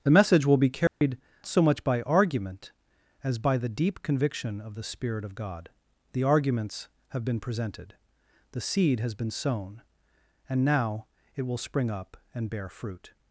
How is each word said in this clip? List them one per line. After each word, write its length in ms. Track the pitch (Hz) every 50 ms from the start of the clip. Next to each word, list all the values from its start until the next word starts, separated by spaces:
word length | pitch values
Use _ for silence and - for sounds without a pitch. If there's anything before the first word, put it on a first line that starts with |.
| _
The 80 | 139
message 340 | 151 190 208 - 185 160 135
will 120 | 143 143
be 120 | 135 139 131
carried 480 | 131 - 170 170 _ _ 151 135 123 - _ _ _ _ -
so 160 | - - 185
much 220 | 165 156 143 - _
by 180 | 139 123 120
argument 720 | 113 - 151 185 208 180 139 113 98 95 95 - - - _ _ _ _ _ _ _ _ _ _ -
as 140 | 135 123
by 200 | 113 117 139 131
the 120 | 127 120 120
deep 320 | 104 123 156 196 190 -
conviction 580 | - - 143 131 139 147 - - - 117 104 101
of 140 | 107 110 104
the 100 | 113 107
Spirit 400 | - - _ 131 120 113 110 104
of 120 | 101 98
God. 340 | 113 110 98 90 82 82 - _ _ _ _ _ _ _ _
The 120 | - 127 131
arguments 640 | 135 147 156 139 135 123 117 107 101 - - - _ _ _ _ _
have 140 | - 127 113
been 160 | 127 117 110
presented. 540 | - 123 113 113 117 107 - - - 98 - _ _ _ _ _ _ _ _ _ _ _
The 80 | - 127
seed 400 | - - - 202 185 151 127 110
has 140 | 117 120 107
been 160 | - 117 110
sown, 520 | - - - 143 156 107 95 92 107 113 _ _ _ _ _ _ _ _ _ _ _ _ _ -
and 140 | 131 131 131
now 420 | 143 147 139 120 110 107 110 - _ _ _ _ _ _
it 80 | - 131
will 140 | 127 123
spring 320 | 117 - - - 143 127 113
up 280 | 107 95 95 _ - _ _ _ _
and 160 | 127 117 104
bear 180 | 113 104 98
fruit. 440 | 92 - - - 107 92 87 - - _ _ _ _